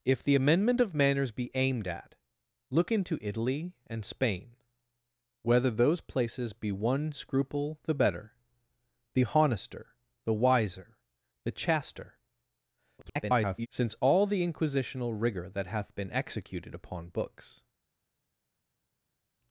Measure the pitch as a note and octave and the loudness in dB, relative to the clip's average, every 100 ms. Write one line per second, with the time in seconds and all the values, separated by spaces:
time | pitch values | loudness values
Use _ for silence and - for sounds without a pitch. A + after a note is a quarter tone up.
0 | B2+ C3 - C#3 C3+ E3+ G#3+ B3 A3 D3+ | 2 2 4 4 6 4 4 2 0 2
1 | C#3 C#3 C3 A2 B2 C3 C3+ B2 F#2 E2+ | 2 2 -2 -4 -4 0 0 0 -4 -6
2 | - _ _ _ _ _ _ C3+ F3 A3 | -10 _ _ _ _ _ _ 0 2 0
3 | F3+ D#3+ G#2 A2 A#2 C#3+ F3 - _ A2+ | 0 -2 -2 -2 -2 -2 -6 -12 _ -8
4 | - - A#2+ F2+ A2 _ _ _ _ _ | -8 -2 -2 -2 -8 _ _ _ _ _
5 | _ _ _ _ A#2 B2 B2+ A2+ B2+ E3+ | _ _ _ _ 2 2 2 2 2 2
6 | - C3+ A#2 - A#2+ - G#2+ G2 A2 C3+ | -4 -2 -2 -4 -8 -4 -4 -2 0 0
7 | D#3 D3 - C3+ C#3+ C#3+ D3 D3+ - C#3+ | -4 -8 -2 -2 0 -4 -6 -6 -4 2
8 | A2+ F2 A2 _ _ _ _ _ _ _ | 2 0 -12 _ _ _ _ _ _ _
9 | _ - B2 D#3 D3+ A2+ - - - _ | _ 0 2 4 2 0 -6 -14 -16 _
10 | _ _ - G#2+ B2+ B2+ G#2+ F#2+ - _ | _ _ -2 2 4 4 2 -4 -16 _
11 | _ _ _ _ A2+ - - D#3+ - - | _ _ _ _ -8 -4 0 0 -2 -14
12 | - _ _ _ _ _ _ _ _ _ | -16 _ _ _ _ _ _ _ _ _
13 | - - G#2 A#2 G#2 F#2+ A#2 - A#2+ - | -8 -6 2 2 2 -2 -6 -2 -2 2
14 | C3 F3 G3+ G3+ F3 D#3 D#3 C3+ B2 C3 | 2 4 4 2 0 -2 0 0 -2 -4
15 | A#2+ G#2+ A#2 F#2+ F2 G2 F#2 G#2+ G2+ - | -4 0 0 -2 -6 -6 -4 -4 -4 -8
16 | F#2+ A#2+ - A2 - F2+ F2 - - F2 | -4 -4 -4 -8 -6 -8 -8 -14 -10 -10
17 | F2 A2 - - - - _ _ _ _ | -8 -6 -6 -10 -20 -20 _ _ _ _
18 | _ _ _ _ _ _ _ _ _ _ | _ _ _ _ _ _ _ _ _ _
19 | _ _ _ _ _ | _ _ _ _ _